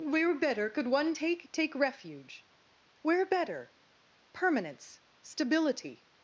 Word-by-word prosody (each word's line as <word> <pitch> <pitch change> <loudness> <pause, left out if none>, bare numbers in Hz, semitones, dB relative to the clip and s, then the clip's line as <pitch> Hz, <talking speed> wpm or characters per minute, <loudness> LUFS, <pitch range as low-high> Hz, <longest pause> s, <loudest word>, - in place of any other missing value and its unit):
Where 320 +3 +3
better 270 -9 0
could 270 +4 -3
one 290 +5 +2
take 330 +2 -2
take 315 -3 0
refuge? 175 - -4 0.5
Where 345 +5 +3
better? 380 +7 -2 0.6
Permanence? 360 -1 -2 0.2
Stability? 310 -3 -1
310 Hz, 105 wpm, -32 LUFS, 270-335 Hz, 0.6 s, Where